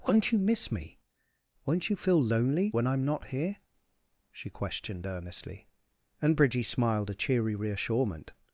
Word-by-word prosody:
"Won't 220 Hz, +1 st, +4 dB
you 225 Hz, -, +3 dB
miss 210 Hz, -, +4 dB
me? 80 Hz, -8 st, -8 dB, 0.7 s
Won't 170 Hz, +8 st, 0 dB
you 205 Hz, -, 0 dB
feel 180 Hz, -3 st, +2 dB
lonely 130 Hz, -, +1 dB
when 120 Hz, +2 st, 0 dB
I'm 135 Hz, 0 st, -1 dB
not 150 Hz, +1 st, -3 dB
here?" 160 Hz, +10 st, -4 dB, 0.7 s
she -, -, -10 dB
questioned 95 Hz, -3 st, -5 dB
earnestly, 90 Hz, -1 st, -4 dB, 0.5 s
and 155 Hz, +1 st, +3 dB
Bridgie 125 Hz, -5 st, +2 dB
smiled 110 Hz, -2 st, +4 dB
a -, -, -5 dB
cheery 110 Hz, 0 st, -1 dB
reassurement. 105 Hz, -, -3 dB
125 Hz, 150 wpm, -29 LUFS, 105-155 Hz, 0.7 s, Won't